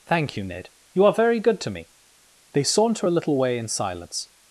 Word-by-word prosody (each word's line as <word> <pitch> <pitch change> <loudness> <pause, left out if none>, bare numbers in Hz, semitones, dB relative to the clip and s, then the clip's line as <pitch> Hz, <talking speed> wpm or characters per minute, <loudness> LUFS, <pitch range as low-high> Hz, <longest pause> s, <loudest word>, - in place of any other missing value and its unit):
"Thank 165 -8 -1
you, 105 - -6
Ned. 90 -1 -11 0.2
You 190 +2 +5
are 205 - +7
very 230 +1 +3
good 220 -2 +2
to - - -5
me." 85 -4 -11 0.6
They 140 -1 +2
saunter 215 - +2
a 180 - +2
little 160 -4 0
way 125 -2 +1
in 115 -1 -7
silence. 90 -5 -5
145 Hz, 215 wpm, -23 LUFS, -, 0.6 s, are